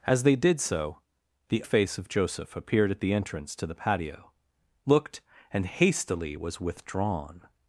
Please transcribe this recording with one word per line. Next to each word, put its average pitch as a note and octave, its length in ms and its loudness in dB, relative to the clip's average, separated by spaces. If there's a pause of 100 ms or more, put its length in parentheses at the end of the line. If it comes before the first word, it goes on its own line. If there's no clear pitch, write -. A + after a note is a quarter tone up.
As B2+ 180 2
they C#3 120 8
did D#3 240 2
so, D2+ 400 -2 (500)
the A2+ 140 0
face G#2 360 2
of F#2 120 -10
Joseph - 460 -2
appeared G#2 360 2
at G2 80 -4
the G2 140 0
entrance F#2+ 440 -4
to - 100 -6
the D#2+ 80 -8
patio, E2 560 -4 (540)
looked D3 360 2 (300)
and G2 140 -2
hastily F2 720 0
was E2+ 280 -8
withdrawn. F2 800 -4 (260)